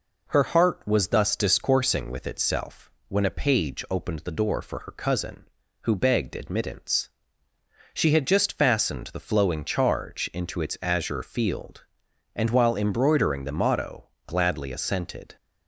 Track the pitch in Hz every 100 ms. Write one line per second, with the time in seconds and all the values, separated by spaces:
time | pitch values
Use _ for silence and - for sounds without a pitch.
0 | _ _ _ 147 131 170 180 - - 107
1 | 98 110 104 - 98 - - 131 123 76
2 | 57 62 - - - 67 - - - _
3 | _ 98 98 - 143 127 78 65 - 95
4 | - 78 - 78 107 65 - - - -
5 | - 135 - - - _ _ _ - 101
6 | 131 113 65 - - 98 - 53 - -
7 | - _ _ _ _ _ _ _ - -
8 | 160 156 131 196 - - 139 113 - 67
9 | 58 - - 104 98 78 73 - 127 62
10 | - - - 90 85 87 78 - 87 90
11 | - 67 - - 110 60 - - _ _
12 | _ _ _ - 110 120 120 104 104 101
13 | 139 156 90 69 67 76 107 - - -
14 | _ _ - 90 90 76 69 64 - 95
15 | 85 57 - - _ _